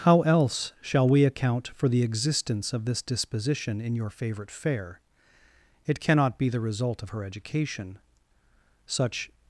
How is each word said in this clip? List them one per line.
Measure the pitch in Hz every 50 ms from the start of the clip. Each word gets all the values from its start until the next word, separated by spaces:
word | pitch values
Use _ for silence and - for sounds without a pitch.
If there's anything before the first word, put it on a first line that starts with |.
| -
How | 175 170 170
else | 156 160 165 170 147 117 - - - - _ _
shall | - - - 139 131
we | 127 139 143 143
account | 139 - - 135 127 117 123 - - -
for | - -
the | 131 120 123
existence | 120 113 113 107 117 156 147 - - - 117 104 104 -
of | - - 107
this | 123 120 -
disposition | - - 127 - - _ - 110 104 139 151 - - 127 104 104
in | 117 117 117
your | 117 110 104
favorite | - - 123 113 110 101 104 -
fair? | - - - 160 139 107 95 85 85 _ _ _ _ _ _ _ _ _ _ _ _ _ _ _ _ _ _
It | - 147 -
cannot | - - 156 151 139 127 - -
be | 135 127
the | 117 120
result | 110 113 104 104 127 123 110 -
of | 107 98
her | 104 110
education. | 101 98 95 104 _ - - 151 151 139 - - 101 92 98 - _ _ _ _ _ _ _ _ _ _ _ _ _ _ _ _ _
Such | - - - 131 117 - - - - _ _ _